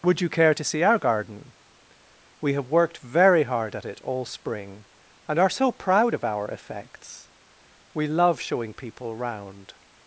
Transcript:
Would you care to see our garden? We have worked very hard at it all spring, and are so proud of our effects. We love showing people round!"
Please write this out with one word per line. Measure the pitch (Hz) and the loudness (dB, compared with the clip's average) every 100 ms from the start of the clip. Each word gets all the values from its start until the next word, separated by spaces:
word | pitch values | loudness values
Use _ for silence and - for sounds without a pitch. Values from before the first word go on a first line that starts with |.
Would | 170 175 | 2 0
you | 175 | 0
care | - 160 | 4 4
to | 151 | 4
see | 147 156 | -2 2
our | 180 233 | 2 4
garden? | 131 110 101 104 127 _ _ _ _ _ _ _ _ _ | 2 0 -4 -14 -18 _ _ _ _ _ _ _ _ _
We | 147 | -2
have | 139 123 | -2 0
worked | 165 170 - | 2 2 -2
very | 123 143 190 175 | -2 6 6 6
hard | 120 123 110 107 | 2 0 -2 -6
at | |
it | 107 - | -10 -10
all | - 131 | -6 -6
spring, | 123 - 131 107 98 98 - _ _ _ - | -6 -10 -6 -6 -8 -16 -20 _ _ _ -4
and | 151 | 2
are | 185 | 2
so | - 262 | 2 -2
proud | - - 190 240 | 0 2 2 2
of | 139 | 0
our | 117 104 104 | -2 -4 -4
effects. | 113 - 110 113 - - - - _ _ _ _ _ _ | -8 -10 -12 -12 -20 -20 -20 -20 _ _ _ _ _ _
We | 156 151 | -4 -2
love | 156 175 156 | 4 4 2
showing | - 139 113 | -2 -4 -4
people | 104 120 - 120 113 | -8 -14 -10 -8 -6
round!" | 123 107 98 98 98 - _ _ | -6 -6 -12 -16 -20 -20 _ _